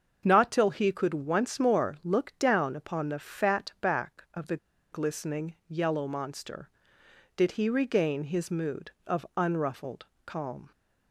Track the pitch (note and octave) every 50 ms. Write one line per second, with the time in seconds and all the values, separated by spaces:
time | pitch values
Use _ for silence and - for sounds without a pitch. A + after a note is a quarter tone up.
0 | _ _ _ _ - F#3+ F#3 G3+ A#3 - - B3 A3 G3+ D3+ - G#3+ G3 F#3 -
1 | F#3+ F3 E3 D3+ C#3 D3 E3 F#3+ B3 - - - B3+ B3 A3 E3+ C3 F#2+ D3 -
2 | - F3 F#3 A#3+ - - _ _ C4+ B3+ A3+ F#3 D3 C3+ C3 D3+ _ - F3 E3
3 | D3 D3 D3 C#3+ - - - - G#3+ G3 G3 G3+ - - - _ - F#3+ D#3+ B2+
4 | - - _ - - _ - F3 D3+ - E3+ D3+ _ _ _ _ _ _ - D#3+
5 | D#3 D3+ D3 - - D#3 D3 D3+ D#3 E3 D#3+ _ _ _ D#3+ D#3+ E3+ E3 D#3 D3+
6 | C#3+ C#3 C#3+ C#3+ C#3 C3+ C#3+ - - - - - - _ _ _ _ _ _ _
7 | - - - - _ _ _ - F3+ F3+ - - G#3+ A3 A#3+ C4+ C4+ B3 - G3+
8 | E3 D#3 C#3+ C#3 D3+ C#3 F3 F3 E3+ - F3 E3 E3 D3+ C3+ - - - _ _
9 | _ - F3+ E3 - - _ F#3 F3 E3+ E3+ D#3+ D3+ C3+ B2 - - C3 A#2 -
10 | - _ _ _ _ - - E3 D3 C3 C3+ C#3+ - - _ _ _ _ _ _
11 | _ _